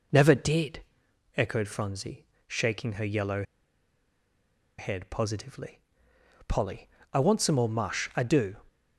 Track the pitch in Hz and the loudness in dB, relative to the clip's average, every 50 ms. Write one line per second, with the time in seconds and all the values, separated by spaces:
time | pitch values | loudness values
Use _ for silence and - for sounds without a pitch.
0 | _ _ - 139 143 156 143 - - 147 151 165 160 - - - - _ _ _ | _ _ 6 8 8 8 6 6 4 0 0 0 0 -2 -8 -14 -18 _ _ _
1 | _ _ _ _ _ _ _ - 127 - - 117 104 101 - - 107 98 98 98 | _ _ _ _ _ _ _ -2 -2 0 0 -4 -4 -4 -4 -6 -6 -6 -6 -8
2 | - - - - _ _ _ _ _ _ - - - 117 107 - - 120 104 98 | -10 -12 -12 -14 _ _ _ _ _ _ -6 -2 -2 -2 -2 -2 -6 -8 -6 -4
3 | 110 104 101 104 101 101 98 101 101 _ _ _ _ _ _ _ _ _ _ _ | -6 -4 -2 -2 -2 -2 -4 -6 -6 _ _ _ _ _ _ _ _ _ _ _
4 | _ _ _ _ _ _ _ _ _ _ _ _ _ _ _ - - - 104 90 | _ _ _ _ _ _ _ _ _ _ _ _ _ _ _ -12 -8 -6 -6 -8
5 | 90 _ - - 113 107 110 98 - 135 - - - - - _ _ _ _ _ | -8 _ -4 -4 -4 -4 -4 -8 -10 -14 -14 -14 -14 -14 -16 _ _ _ _ _
6 | _ _ _ _ _ _ _ _ - - - 131 107 95 - - - _ _ _ | _ _ _ _ _ _ _ _ -6 -2 -2 -2 -2 -2 -6 -12 -16 _ _ _
7 | - _ - 139 135 185 220 202 - - 156 127 120 110 110 117 107 87 - - | -20 _ 0 2 4 4 2 2 2 2 2 2 2 0 0 -2 -2 -2 -4 -6
8 | - - - 143 127 117 165 147 110 92 98 - - _ _ _ _ _ _ | -6 -4 -4 -4 0 4 4 2 2 0 -6 -14 -20 _ _ _ _ _ _